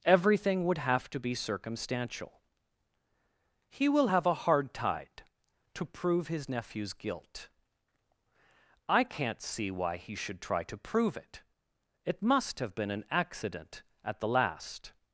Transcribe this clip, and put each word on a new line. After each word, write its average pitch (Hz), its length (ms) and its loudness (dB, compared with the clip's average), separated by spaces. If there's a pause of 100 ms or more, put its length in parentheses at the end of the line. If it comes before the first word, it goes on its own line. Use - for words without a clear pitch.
Everything 185 600 6
would 170 140 2
have 127 320 2
to 139 80 -4
be 123 160 -2
circumstantial. 117 1040 -6 (1300)
He - 180 0
will 285 200 6
have 180 200 4
a 175 80 6
hard 143 400 2
tide 82 500 -4 (500)
to 170 120 -6
prove 175 420 -2
his 156 200 -6
nephew's 110 460 -6
guilt." - 560 -8 (1400)
"I 214 160 6
can't 131 380 -4
see 104 280 -4
why 90 280 -2
he 101 180 -12
should - 260 -8
try 90 220 -2
to - 140 -10
prove 220 380 0
it. - 280 -16 (640)
It - 160 -4
must 247 380 0
have 110 140 -4
been 104 160 -2
an 101 220 -4
accident 98 720 -6 (200)
at - 160 -6
the 107 80 -2
last. - 640 -2 (200)